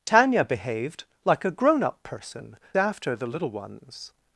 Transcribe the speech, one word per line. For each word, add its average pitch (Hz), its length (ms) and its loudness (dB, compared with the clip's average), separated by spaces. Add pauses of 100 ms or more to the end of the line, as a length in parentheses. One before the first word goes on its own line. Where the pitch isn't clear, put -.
Tanya 233 400 6
behaved 120 600 -4 (220)
like 170 180 2
a 190 60 0
grown 269 340 2
up - 200 -4
person, 113 520 -14 (200)
after 190 400 0
the 120 120 -6
little 127 240 -4
ones. - 600 -12 (240)